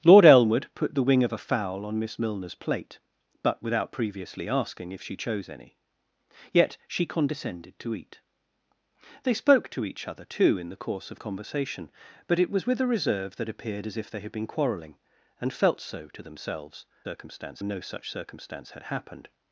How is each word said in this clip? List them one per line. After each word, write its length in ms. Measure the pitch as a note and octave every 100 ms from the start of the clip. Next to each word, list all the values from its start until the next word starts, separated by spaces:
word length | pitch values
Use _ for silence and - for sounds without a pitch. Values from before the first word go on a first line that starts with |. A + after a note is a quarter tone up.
Lord 220 | D#3+ G3+
Elmwood 420 | E3+ C3 A2+ A#2 -
put 220 | - D#3
the 80 | C#3+
wing 200 | B2+ C3
of 80 | B2
a 60 | G#2+
fowl 480 | - A#2+ G2 F#2+
on 140 | G#2 A2
Miss 180 | A2 -
Milner's 380 | A2+ G#2 F2+
plate, 420 | - - A2 - - _ _ _ _
but 180 | B2 -
without 300 | A2+ A2+ -
previously 580 | - A2 G2 F2+ - F2+
asking 420 | C3+ A2+ - F2+
if 100 | F#2+
she 140 | -
chose 320 | F#2+ A#2+ G#2+ F#2+
any; 300 | C2+ B1 _ _ _ _ _ _ - -
yet 240 | E3+ E3 - _
she 180 | -
condescended 720 | E3+ - C#3+ D3 A#2 F2 - _
to 160 | A#2
eat, 260 | G#2+ - - _ _ _ _ _ _ _ _ - -
they 120 | C4
spoke 360 | A#3 - C4+ -
to 160 | -
each 220 | G#2 - -
other 180 | E2+
too 320 | F2 - F3+ G2
in 120 | F2
the 120 | F#2+
course 300 | - G2 -
of 100 | -
conversation, 720 | A2 G2 G#2 D3 C3+ - E2 _ - - -
but 100 | F3
it 100 | F3+
was 160 | F#3+
with 160 | A#3 B3+
a 60 | B3+
reserve 480 | A3+ C#3 G2+ F#2+
that 140 | - A2
appeared 380 | G#2 A#2 G#2 G#2
as 100 | A2
if 120 | G#2
they 120 | G#2+
had 100 | G#2
been 160 | G#2+ A2
quarrelling, 480 | - C#3 F#2+ D#2+ - _ _ _ _
and 120 | B2+
felt 280 | - F#2 B1
so 260 | - E2+ D#2
to 100 | -
themselves, 640 | D#2+ D2+ - E2 D2+ - - _
circumstance 580 | - E2+ E2 - D2+ C2+
no 180 | G2+ G2
such 320 | - - -
circumstance 580 | - E2+ D2+ - D2 C2+
had 140 | -
happened. 440 | - C3+ - D2 - _ _